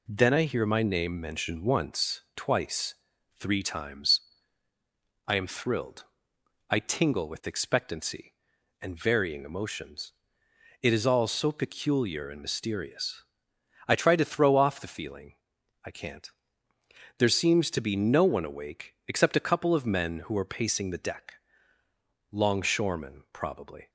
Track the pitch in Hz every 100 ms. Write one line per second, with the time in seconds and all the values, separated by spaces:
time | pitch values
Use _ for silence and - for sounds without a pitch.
0 | - 101 120 147 156 123 104 110 110 90
1 | 85 87 80 80 - 82 101 127 73 -
2 | - - _ - - 110 78 - - -
3 | _ _ _ _ 98 101 95 85 73 71
4 | 73 - _ _ _ _ _ _ _ _
5 | _ _ - 101 92 - 127 107 67 -
6 | - _ _ _ _ _ _ 107 - -
7 | 160 107 78 80 - - - 127 - 82
8 | - - - _ _ _ _ _ 92 85
9 | 113 117 90 71 71 87 107 - - 73
10 | - _ _ _ _ _ - _ 123 113
11 | 120 127 110 - 151 - 131 - 151 143
12 | 110 76 71 73 76 - 113 104 71 -
13 | - - _ _ _ _ _ _ - 117
14 | 165 170 147 - 143 135 139 - - -
15 | 73 71 71 _ _ _ _ _ - -
16 | 90 73 - _ _ _ _ _ _ -
17 | - _ 120 - 170 170 151 - 107 98
18 | 107 143 185 107 78 71 73 - - _
19 | - - 165 156 - 175 170 165 120 95
20 | 85 82 80 104 95 - 110 - 95 87
21 | 98 82 - - _ _ _ _ _ _
22 | _ _ _ 104 104 98 92 - 101 87
23 | 69 71 _ - 78 67 71 - -